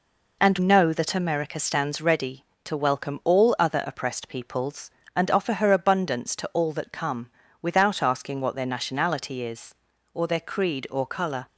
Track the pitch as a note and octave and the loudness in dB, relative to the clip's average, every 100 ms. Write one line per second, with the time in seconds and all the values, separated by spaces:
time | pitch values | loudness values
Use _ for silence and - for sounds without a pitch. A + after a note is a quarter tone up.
0 | _ _ _ _ G3 F#3 F#3 G3 E3 D#3+ | _ _ _ _ 2 4 6 6 6 2
1 | D#3+ F#3+ F3 D3 D3 D#3 - D3 C#3+ D3 | -2 -2 -2 -2 -4 -6 -2 0 -2 0
2 | D#3 D#3+ C3 C3 _ _ - D3+ C#3+ C#3 | 0 0 -2 -8 _ _ -8 0 0 0
3 | - C#3+ - F#3 A#3 - E3+ D3+ - - | -4 -4 2 6 6 4 2 0 -4 -6
4 | B2 - - C3 - B2+ C3 - - _ | -6 -6 -10 -10 -6 -4 -4 -8 -18 _
5 | - - F3+ G3 - F#3+ G#3 F#3+ G3 F#3+ | -6 -2 2 2 0 0 4 4 4 2
6 | F3+ B2 - - - E3 D#3+ D3 - - | 0 -4 -4 -8 -4 -2 -2 -2 -8 -6
7 | D#3+ B2 A#2 _ _ _ E3+ F#3+ G3+ F#3+ | -6 -6 -10 _ _ _ 0 4 2 2
8 | C3 C3 - C#3 C3 C3 B2+ B2+ - C3 | 0 0 -4 -4 -4 -2 -4 -4 -6 -2
9 | E3+ D3 - B2+ A#2+ A2+ - _ _ _ | -2 -2 -6 -6 -6 -8 -16 _ _ _
10 | _ - E3 E3 - - F#3+ C#3 - C3+ | _ -6 -2 -2 -4 -2 -2 -2 -4 -4
11 | C3 - E3+ C3 C3 | -4 -4 -4 -4 -8